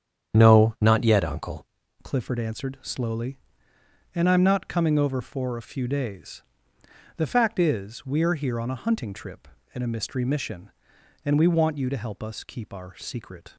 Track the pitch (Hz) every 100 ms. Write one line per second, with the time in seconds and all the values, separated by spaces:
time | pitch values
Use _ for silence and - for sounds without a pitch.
0 | _ _ _ 110 113 110 110 - 107 110
1 | 117 104 76 76 - 80 - _ _ _
2 | - 135 - 117 113 110 135 135 - -
3 | 117 113 120 135 _ _ _ _ _ _
4 | _ 175 175 180 185 196 - 180 165 151
5 | 143 131 117 135 127 117 - 139 123 143
6 | 123 98 - - _ _ _ _ _ -
7 | - - 156 247 233 - 170 110 98 113
8 | 131 147 170 160 135 117 117 127 226 220
9 | 107 95 98 87 - _ _ 127 120 113
10 | - 131 123 143 - 90 92 _ _ _
11 | _ _ 147 147 170 165 160 147 127 131
12 | 110 101 110 - - - 107 98 92 -
13 | - 123 - 87 -